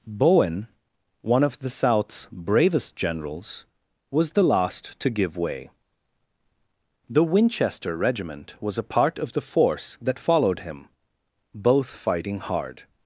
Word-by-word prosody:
Bowen, 105 Hz, -, +3 dB, 0.5 s
one 120 Hz, +5 st, +3 dB
of 140 Hz, -3 st, 0 dB
the 130 Hz, -, -5 dB
South's 110 Hz, -4 st, +1 dB
bravest 110 Hz, -, +1 dB
generals, 80 Hz, +3 st, -5 dB, 0.4 s
was 155 Hz, +2 st, +1 dB
the 200 Hz, +3 st, +4 dB
last 90 Hz, -, +1 dB
to 135 Hz, -, 0 dB
give 95 Hz, -8 st, -2 dB
way. 85 Hz, -1 st, -5 dB, 1.4 s
The 150 Hz, +7 st, +5 dB
Winchester 200 Hz, -, +2 dB
regiment 85 Hz, -, -3 dB
was 105 Hz, -2 st, -2 dB
a -, -, -3 dB
part -, -, +1 dB
of -, -, -5 dB
the -, -, -1 dB
force -, -, +1 dB
that 130 Hz, -, -3 dB
followed 150 Hz, -, +2 dB
him, 70 Hz, -3 st, -13 dB, 0.7 s
both 125 Hz, +5 st, +3 dB
fighting 100 Hz, +4 st, -4 dB
hard. -, -, -6 dB
110 Hz, 130 wpm, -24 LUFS, 90-145 Hz, 1.4 s, The